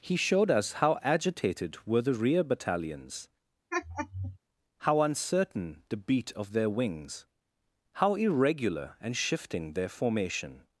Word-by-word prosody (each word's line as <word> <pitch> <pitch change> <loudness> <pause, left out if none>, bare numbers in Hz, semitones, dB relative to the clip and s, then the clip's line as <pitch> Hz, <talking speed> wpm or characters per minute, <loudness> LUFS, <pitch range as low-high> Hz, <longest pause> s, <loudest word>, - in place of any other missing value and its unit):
He 180 - -1
showed 195 +4 +4
us 105 0 +3
how 155 +1 +4
agitated 155 - 0
were 115 +2 +3
the 135 +2 +1
rear 130 +11 +3
battalions, 80 - -4 1.5
how 150 0 +4
uncertain 145 - -1
the 115 - -3
beat 115 +4 -1
of 105 0 -9
their 110 -1 +2
wings, 85 - -4 0.7
how 195 +2 +3
irregular 150 - +1
and 120 +3 -5
shifting 90 - -2
their 90 +2 -2
formation. 95 - -3
120 Hz, 120 wpm, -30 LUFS, 95-155 Hz, 1.5 s, showed